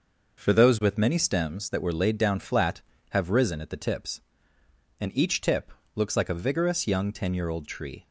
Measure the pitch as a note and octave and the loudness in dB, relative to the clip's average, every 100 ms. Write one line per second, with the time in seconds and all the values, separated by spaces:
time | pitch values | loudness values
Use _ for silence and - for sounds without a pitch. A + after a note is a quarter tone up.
0 | _ _ _ _ - G2 B2+ A2+ G#2 G2+ | _ _ _ _ 2 6 6 6 2 2
1 | A2 E3 - F2+ D#2+ F2 - F2 F2 E2 | 2 2 0 0 -2 -6 -6 -2 -2 2
2 | G2 A2 G#2+ F#2+ - A#2+ E2+ - _ _ | 0 2 0 0 0 0 0 -2 _ _
3 | _ G2+ F2 A2+ A2+ D#2 D#2 - - F#2 | _ -2 2 2 2 -2 -8 -6 -4 -4
4 | - - _ _ _ _ _ _ _ _ | -8 -14 _ _ _ _ _ _ _ _
5 | G2+ B2+ F#3 - - B2+ - - _ - | -4 -2 -2 0 0 -2 -4 -20 _ -4
6 | G#2+ - F#2 E2+ G#2+ C#3+ F3 F3 - F#2+ | -2 -2 -2 -2 -2 0 0 -2 0 0
7 | G2+ - F#2 F2+ E2+ E2 D2+ - D2 C2 | -2 -4 -2 -2 -2 -4 -8 -10 -10 -10
8 | _ | _